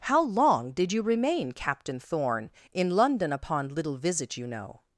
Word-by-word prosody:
"How 295 +5 +5
long 235 - +3
did 180 +8 0
you 225 +1 +1
remain 230 - +1
Captain 140 0 -4
Thorn 125 -7 -2 0.2
in 180 0 +1
London 220 - +3
upon 140 0 -3
little 155 -4 -3
visit, 155 -3 -2
you 120 0 -8
know?" 110 -5 -10
155 Hz, 170 wpm, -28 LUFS, -, 0.2 s, How